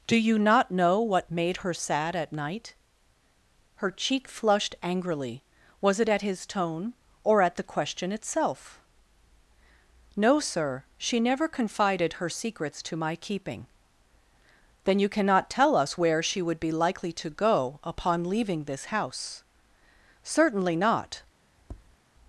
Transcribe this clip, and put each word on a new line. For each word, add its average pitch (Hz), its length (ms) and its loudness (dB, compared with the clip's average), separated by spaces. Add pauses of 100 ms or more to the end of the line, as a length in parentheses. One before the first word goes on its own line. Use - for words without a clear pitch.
"Do 226 80 4
you 220 240 4
not 214 320 4
know 180 280 4
what 208 320 0
made 165 260 -2
her 180 180 -4
sad 156 400 -2
at 156 180 -4
night?" 151 400 -8 (1000)
Her 190 160 -4
cheek - 360 -4
flushed - 540 0
angrily; 170 640 -4 (360)
was 196 200 2
it 226 100 2
at 202 140 2
his 196 240 -6
tone, 180 480 -4 (280)
or 208 200 6
at 175 120 2
the 190 80 -6
question - 480 -4
itself? - 720 -4 (1300)
"No, 233 240 6
sir! 143 460 -4 (120)
she - 220 -2
never 262 280 0
confided 196 680 0
her 175 160 -6
secrets 160 540 -6
to - 140 -8
my 160 180 -4
keeping." 151 520 -8 (1160)
"Then 190 120 4
you 202 100 2
cannot 196 440 2
tell 277 240 4
us 143 240 0
where 165 260 4
she - 180 -4
would 165 200 -2
be 160 100 -2
likely 165 420 0
to - 160 -10
go 151 540 0
upon 170 400 -2
leaving 190 400 -2
this 143 220 -8
house?" - 580 -6 (800)
"Certainly 202 540 2
not." 190 460 0 (1040)